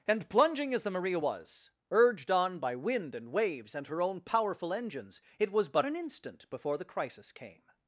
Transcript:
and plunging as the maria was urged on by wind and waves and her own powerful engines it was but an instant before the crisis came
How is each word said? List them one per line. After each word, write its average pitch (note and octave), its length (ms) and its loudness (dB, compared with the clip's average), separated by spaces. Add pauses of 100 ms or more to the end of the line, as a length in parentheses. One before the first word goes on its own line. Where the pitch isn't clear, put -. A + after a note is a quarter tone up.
and G#3 220 2
plunging C#4 440 4
as A3 100 -2
the G3+ 80 -2
maria F#3 280 0
was A2+ 540 -4 (200)
urged G#3 400 4
on F#3 280 2
by B2+ 160 -2
wind D#3+ 400 -2
and A#2 180 -10
waves D#3 420 -2
and C#3 120 -6
her D#3 140 -4
own F#3 200 0
powerful G#3 520 0
engines C#3+ 480 -8 (180)
it G#3 120 2
was G3+ 160 2
but D3 180 2
an D4 120 -4
instant C4+ 520 -10
before D3 280 -4
the D3 80 -8
crisis - 480 -8
came F#2+ 380 -18 (160)